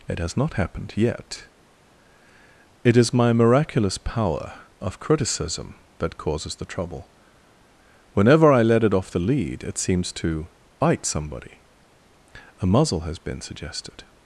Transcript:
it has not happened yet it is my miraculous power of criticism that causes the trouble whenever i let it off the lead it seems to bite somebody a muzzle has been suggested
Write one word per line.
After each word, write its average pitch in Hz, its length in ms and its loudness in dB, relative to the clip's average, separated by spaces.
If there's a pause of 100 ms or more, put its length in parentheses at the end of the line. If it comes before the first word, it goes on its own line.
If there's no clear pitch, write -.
it 92 120 -4
has 87 160 -6
not 143 200 -2
happened - 400 -6
yet - 540 -4 (1300)
it 120 140 6
is 120 160 4
my 120 200 4
miraculous 117 640 4
power - 600 -4 (200)
of - 200 -8
criticism 104 760 -4 (240)
that 82 180 -6
causes 78 380 -6
the - 100 -12
trouble - 460 -10 (1000)
whenever 147 380 6
i 123 120 6
let 113 200 4
it 104 100 4
off 92 180 0
the 92 80 -2
lead 90 440 -2
it - 140 -10
seems 90 360 0
to 80 340 -4 (320)
bite 147 260 0
somebody 76 560 -8 (1040)
a - 20 -2
muzzle 98 360 2
has 78 180 -8
been 65 220 -10
suggested - 640 -14 (200)